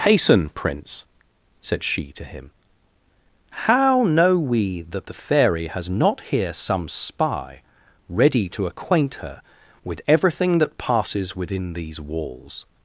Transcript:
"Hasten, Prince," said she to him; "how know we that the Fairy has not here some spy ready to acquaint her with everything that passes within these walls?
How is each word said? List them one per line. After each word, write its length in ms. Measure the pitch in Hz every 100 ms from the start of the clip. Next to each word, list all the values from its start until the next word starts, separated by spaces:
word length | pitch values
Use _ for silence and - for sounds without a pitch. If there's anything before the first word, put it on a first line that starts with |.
"Hasten, 480 | 202 220 - 110 76
Prince," 500 | - - 73 - - - _ _ _ _ _
said 240 | - 82
she 260 | - - 71
to 120 | -
him; 280 | 76 71 67 _ _ _ _ _ _ _ _ _ _
"how 520 | - - 247 269 254
know 360 | 220 156 180 185
we 440 | 139 120 98 87 82
that 160 | 95 -
the 60 |
Fairy 540 | - - 147 117 82 82
has 240 | 92 87
not 320 | 95 175 262
here 320 | - 131 90
some 340 | 82 - 95 82
spy 720 | - - - 156 87 65 67 _ _ _ _ -
ready 400 | 87 143 131 92
to 180 | - 90
acquaint 480 | - - 170 139 -
her 260 | 73 67 _ _ _ _
with 180 | 90 85 -
everything 520 | 151 185 - 180 170
that 180 | 156 -
passes 580 | - 117 104 101 90
within 380 | 90 87 95 90
these 260 | 85 80 76
walls? 680 | 73 80 73 64 67 - - _